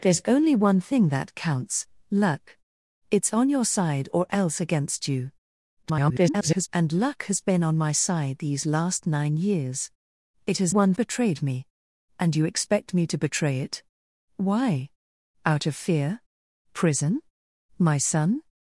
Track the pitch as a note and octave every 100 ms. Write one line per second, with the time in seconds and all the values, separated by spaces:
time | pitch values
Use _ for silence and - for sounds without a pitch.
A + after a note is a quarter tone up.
0 | F#3+ E3+ - C4 D#4+ B3 G3+ F#3+ - C4
1 | E3+ C3+ - - E3+ C3 - - - -
2 | _ G3+ G3+ C#3+ - - _ _ _ _
3 | _ G#3 - A3 C4+ C#4+ A3 - E3+ C#3
4 | C3+ F3 F3+ G3+ F3+ - E3+ D#3+ C#3+ -
5 | - C3 C3 _ _ _ _ _ - D#3
6 | D3 C3+ F3 G3 F3 F3 - F3 D#3+ E3+
7 | C4 C#4+ - F#3+ - F#3 D#3+ D#3+ D#3 D3
8 | - E3+ C#3 C3 D3+ C#3 D#3 D#3 F3 -
9 | F3 D3 D3 D3+ G3 F#3 C3 C3 - _
10 | _ _ _ _ - F#3+ F3+ G3+ G3 F#3
11 | A3+ - A#3 D3+ C#3 B2+ - _ _ _
12 | _ - F3 D#3 D#3+ - - G#3 - F3+
13 | E3 D3 D#3 - D3+ C3 C#3 - _ _
14 | _ _ _ - F#3+ G#3+ C4 C#3 C#3 _
15 | _ _ _ _ E3 D3+ D#3 C#3 - D#3+
16 | C#3+ A3 _ _ _ _ _ - E3+ C#3+
17 | C#3+ C4 _ _ _ _ _ - E3 C#3+
18 | - D#3+ D#3 C4+ _ _